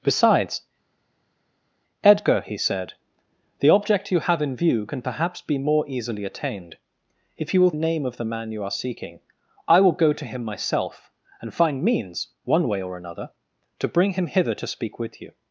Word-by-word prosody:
"Besides, - - +3 1.4
Edgar," 205 0 +6
he 105 - -8
said, 95 -2 -1 0.7
"the 145 - +5
object 205 0 +3
you 180 -2 +3
have 170 -1 +1
in 135 -3 -2
view 120 -11 +1
can 125 - -6
perhaps 175 +3 -3
be 145 -3 -2
more 150 +1 +1
easily 120 -6 -5
attained. 95 -3 -7 0.6
If 155 +2 -5
you 185 - +5
will 180 -1 +6
name 160 -1 -1
of 125 -1 -5
the 120 - -4
man 115 0 -5
you 105 -1 -5
are 100 - -4
seeking 105 -10 -6 0.5
I 170 +2 +8
will 190 -2 +6
go 155 -1 +3
to 150 -1 -7
him 120 +1 -7
myself, 105 -3 -3 0.3
and - - -9
find 150 -5 +1
means, 110 - -1 0.2
one - - +2
way 100 -2 -1
or 90 -1 -7
another, 85 -1 -9 0.5
to - - -1
bring 185 +3 +2
him 185 -1 -1
hither 180 +3 +1
to - - -7
speak 115 -1 -6
with 115 -1 -7
you." - - -13
140 Hz, 180 wpm, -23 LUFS, 110-170 Hz, 1.4 s, I